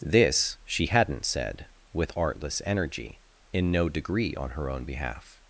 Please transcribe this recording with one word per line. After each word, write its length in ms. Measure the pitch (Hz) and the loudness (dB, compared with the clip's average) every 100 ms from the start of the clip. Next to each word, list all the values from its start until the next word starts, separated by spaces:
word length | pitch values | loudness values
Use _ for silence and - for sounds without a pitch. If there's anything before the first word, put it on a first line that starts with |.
This 560 | - 104 82 - - - | 4 6 6 4 0 -6
she 220 | - - 82 | -8 -2 4
hadn't 380 | 117 110 64 | 4 4 0
said, 420 | - 69 53 - - - _ | -4 -4 -4 -6 -14 -20 _
with 220 | 85 82 - | -2 -2 0
artless 460 | 80 - 73 - | -2 -2 -6 -4
energy, 580 | 95 101 82 - 57 - _ _ _ | -2 0 -2 -6 -12 -14 _ _ _
in 200 | 92 90 | 0 2
no 160 | 87 85 | 4 2
degree 460 | 78 - 101 92 | 0 -2 -2 0
on 160 | - 67 | -2 -6
her 200 | 78 69 | -4 -4
own 140 | 67 | -4
behalf. 580 | 64 67 65 - - - | -6 -6 -6 -8 -16 -20